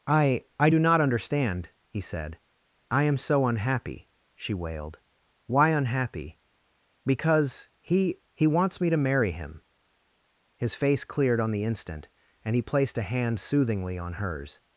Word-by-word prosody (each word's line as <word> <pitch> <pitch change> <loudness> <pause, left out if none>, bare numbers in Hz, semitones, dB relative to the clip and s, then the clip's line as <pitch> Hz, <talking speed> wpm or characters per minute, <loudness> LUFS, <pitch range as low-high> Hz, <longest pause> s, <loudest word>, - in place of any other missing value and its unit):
"I 145 -4 +3
I 150 +1 +7
do 160 +1 +6
not 165 0 +5
understand," 120 - 0 0.2
he 105 - -6
said. 80 -3 -7 0.5
"I 130 +4 +3
am 145 -1 +3
so 135 0 +2
unhappy," 120 +2 -3 0.3
she - - -5
wailed. 80 -4 -8 0.5
"Why 145 +6 +5
unhappy?" 125 - -2 0.7
"Because... 145 +1 +1
he... 180 +1 0
he 155 - +3
wants 175 +5 +2
me 175 -2 +2
to 165 - +3
marry 135 - +2
him." 80 -1 -12 0.9
His 120 - -2
face 140 -1 +1
cleared 125 -5 +1
on 110 0 0
the 105 -1 -2
instant, 90 -9 -5 0.4
and 110 +1 -2
he 120 - +2
placed 135 0 0
a - - -1
hand 115 0 -2
soothingly 105 -10 0
on 85 0 -8
hers. 80 -8 -7
125 Hz, 150 wpm, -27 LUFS, 95-145 Hz, 0.9 s, I